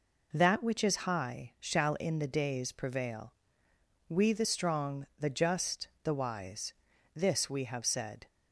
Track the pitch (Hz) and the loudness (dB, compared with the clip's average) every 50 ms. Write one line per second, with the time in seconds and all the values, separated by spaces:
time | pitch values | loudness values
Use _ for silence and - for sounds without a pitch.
0 | _ _ _ _ _ _ - 151 175 180 202 - - 226 220 - - 202 - - | _ _ _ _ _ _ 4 6 6 6 6 4 0 -2 0 2 2 2 2 2
1 | - 185 180 165 131 123 123 139 131 120 _ _ - - - 165 147 151 151 - | 0 -2 0 0 -2 -4 -6 -10 -12 -14 _ _ -10 0 2 2 4 4 0 0
2 | - 165 160 156 147 135 127 156 143 143 135 127 127 - - - - 131 123 131 | -2 -2 0 0 -2 0 0 0 0 0 -2 -2 -4 -6 -6 -6 -6 -4 -2 -2
3 | 127 120 113 110 110 123 _ _ _ _ _ _ _ _ _ _ _ _ _ _ | -4 -4 -6 -8 -12 -14 _ _ _ _ _ _ _ _ _ _ _ _ _ _
4 | _ _ 160 180 208 220 220 196 226 - - - 185 175 160 151 143 143 139 139 | _ _ 2 4 4 4 4 2 0 0 0 0 0 0 0 0 -2 -4 -6 -8
5 | 139 _ _ _ 151 147 131 - 165 165 185 175 - - - - - - _ _ | -10 _ _ _ -2 -2 2 2 2 2 2 0 -2 -4 -4 -8 -10 -14 _ _
6 | _ 160 151 139 131 120 113 104 92 92 101 110 - - - _ _ _ _ _ | _ -2 0 0 -2 -4 -4 -6 -10 -10 -10 -10 -10 -10 -12 _ _ _ _ _
7 | _ _ _ 151 180 196 143 - - - 139 139 131 107 127 120 117 - - 127 | _ _ _ 0 2 2 2 2 -2 -2 -2 -4 -4 -4 -6 -4 -2 -2 -2 -2
8 | 113 107 107 110 - _ _ _ _ _ | -4 -6 -10 -14 -18 _ _ _ _ _